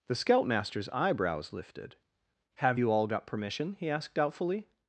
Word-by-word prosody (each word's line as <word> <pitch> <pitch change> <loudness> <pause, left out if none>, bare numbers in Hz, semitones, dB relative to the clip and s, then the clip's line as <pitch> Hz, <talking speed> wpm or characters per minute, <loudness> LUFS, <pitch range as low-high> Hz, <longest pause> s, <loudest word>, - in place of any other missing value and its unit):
The 125 - -1
scoutmaster's 115 - +2
eyebrows 80 -4 0
lifted. - - -12 0.6
"Have 125 -1 +2
you 120 -2 +3
all 110 0 +4
got 110 0 -4
permission?" 105 - -4
he 185 -5 -6
asked 150 0 -4
doubtfully. 175 +7 -1
125 Hz, 150 wpm, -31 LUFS, 105-160 Hz, 0.6 s, all